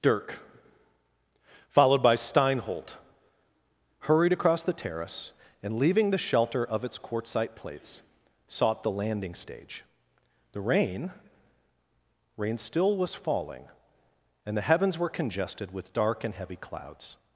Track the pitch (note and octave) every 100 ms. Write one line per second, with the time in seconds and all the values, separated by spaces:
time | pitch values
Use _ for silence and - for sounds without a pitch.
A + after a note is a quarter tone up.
0 | C#3+ G#2+ - - - - - _ _ _
1 | _ _ _ _ _ - _ - C3+ C3+
2 | B2 A#2 - D3+ C3+ C3 G#2 E2+ - -
3 | - _ _ _ _ _ _ _ _ _
4 | - D#3 F3 F3 E3+ E3 - F3+ F#2 E2
5 | E2+ - - _ - _ G#2 A2+ D3 F#3+
6 | G#3 G3 - B2 A#2 B2+ A#2+ A2 A#2+ -
7 | - A#2 - A2+ A2+ - E2+ D2 - -
8 | _ _ _ _ _ - A#2 A2 A2 G2
9 | G#2+ G#2+ F#2+ F2+ - A#1 - - - _
10 | _ _ _ _ _ G2+ G2+ E3+ B2 F#2+
11 | F3+ - - _ _ _ _ _ _ _
12 | _ _ _ - G#2+ A2+ - D#3+ G3 G3+
13 | F3+ - - A2 D2+ B1+ C2 - _ _
14 | _ _ _ _ - G#2+ G2 D#3+ F#3+ E3
15 | E3+ - C3 F#2 F#2 - F#2+ F#2+ - A#2+
16 | G#2+ A2+ A2+ F2+ F2+ F2+ - D#2 C#2+ D2+
17 | - - _